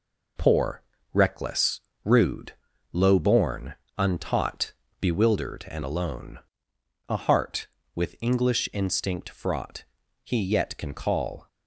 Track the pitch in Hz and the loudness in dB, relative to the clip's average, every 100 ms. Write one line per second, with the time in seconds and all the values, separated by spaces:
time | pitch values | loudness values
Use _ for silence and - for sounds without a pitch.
0 | _ _ _ - - 85 57 - _ _ | _ _ _ 2 4 4 0 -6 _ _
1 | _ 98 95 - 64 - - - _ _ | _ 2 2 2 -6 -2 -4 -4 _ _
2 | 101 120 82 52 - - _ _ _ 87 | 2 4 4 0 -12 -20 _ _ _ 2
3 | 95 95 85 113 76 55 65 - _ - | 4 4 4 2 2 -4 -10 -14 _ -4
4 | 98 90 - 113 57 - - _ _ _ | -2 -2 -2 0 0 -4 -10 _ _ _
5 | 92 85 113 95 64 53 - 78 69 80 | -2 2 2 2 -2 -8 -10 -6 -4 -2
6 | 87 60 52 57 _ _ _ _ _ _ | -4 -6 -10 -16 _ _ _ _ _ _
7 | - 110 - 113 - - - _ _ - | -6 -4 2 0 0 -10 -12 _ _ -4
8 | 87 - 117 123 123 120 - 104 95 - | -4 -2 -2 2 2 0 -4 -2 -2 -2
9 | 98 90 - - 95 73 50 - - _ | -4 -6 -8 -6 -4 -4 -6 -14 -20 _
10 | _ _ - 117 95 101 - - 73 - | _ _ -4 -2 2 0 0 -4 -8 -4
11 | - 90 57 - - _ | -2 -2 -2 -8 -16 _